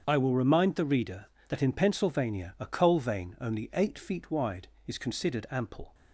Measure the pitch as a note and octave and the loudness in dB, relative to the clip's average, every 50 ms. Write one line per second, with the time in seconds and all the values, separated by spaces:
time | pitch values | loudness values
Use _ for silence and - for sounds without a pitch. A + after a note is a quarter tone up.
0 | _ - D3+ C#3+ C3 C3 B2+ C3 B2+ C3+ D3+ E3 F#3 F#3+ F#3 - E3 C#3 C#3+ B2+ | _ 2 2 2 4 2 2 4 4 4 6 6 4 2 2 0 0 2 2 0
1 | A2 A2 F#2 F#2+ - - _ _ _ _ - - C#3+ C3 - - C#4+ D4+ D4 - | 0 -2 -8 -12 -14 -18 _ _ _ _ -2 2 2 0 4 4 2 2 4 2
2 | G#3 F3+ C#3 D3+ C3 A2+ G#2 F#2+ F2 F#2 - - G#2+ - - - F3+ F3 F3 D#3+ | -2 0 0 0 -2 -2 -2 -4 -6 -10 -10 -12 -8 -8 2 4 6 6 6 4
3 | A#2+ B2 G#2+ G2 F2+ F2 - - B2+ A#2 A2 G#2+ A#2 - - E3 G3 G#3 - - | 2 -2 -4 -4 -6 -10 -10 -8 -4 -4 -4 -4 -4 -4 0 0 0 0 -2 -12
4 | - - F#3+ E3+ - - D#3 D3+ C3 A2 F#2 F#2 - - _ - _ - A#2 - | -8 -8 -8 -8 -6 -4 -2 -2 -2 -2 -4 -6 -12 -18 _ -16 _ -10 -10 -6
5 | - B2 G#2 - - F3 B2 A2+ - - C3+ C3 A#2 - - - - - - _ | -6 -6 -6 -2 -4 -2 -2 -4 -6 -4 -6 -6 -6 -6 -8 -14 -14 -14 -16 _
6 | - - | -20 -20